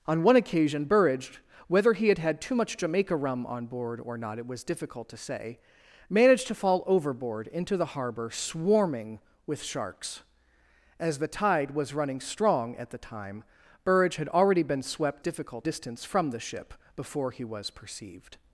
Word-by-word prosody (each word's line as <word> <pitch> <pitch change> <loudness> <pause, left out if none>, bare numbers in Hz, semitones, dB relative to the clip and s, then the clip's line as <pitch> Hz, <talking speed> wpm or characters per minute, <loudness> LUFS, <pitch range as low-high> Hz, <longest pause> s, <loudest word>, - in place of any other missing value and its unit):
On 160 +1 +1
one 240 +5 +9
occasion, 155 - +3
Burridge, 130 -9 +3 0.2
whether 205 +6 +6
he 220 0 +2
had 200 - +6
had 160 -1 -1
too 260 - -3
much 225 -1 0
Jamaica 180 0 0
rum 130 -5 -3
on 120 -1 -7
board 120 -1 -7
or 120 0 -8
not 115 -1 -7
it 120 - -10
was 125 -2 -9
difficult 155 -8 -7
to 115 - -15
say, 115 +2 -9 0.5
managed 255 +5 +7
to 220 - -4
fall 185 -2 +2
overboard 130 -12 0
into 180 +4 -3
the 170 - +1
harbour 120 -6 -6
swarming 160 - 0 0.3
with - - -6
sharks. - - -7 0.8
As 160 -4 -2
the 155 - -1
tide 180 -9 +1
was 145 -1 -3
running 145 -3 -3
strong 130 - 0
at 120 -1 -11
the 125 - -11
time, 105 -2 -13 0.4
Burridge 185 -1 +4
had 155 -2 -5
already 180 0 +5
been 140 -3 -3
swept 145 +1 -3
difficult 155 -7 -7
distance 155 -7 -6
from 180 -9 0
the 115 - -8
ship - - -10 0.2
before 135 -4 -5
he 125 +1 -11
was 110 -3 -7
perceived. - - -15
150 Hz, 175 wpm, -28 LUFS, 120-185 Hz, 0.8 s, one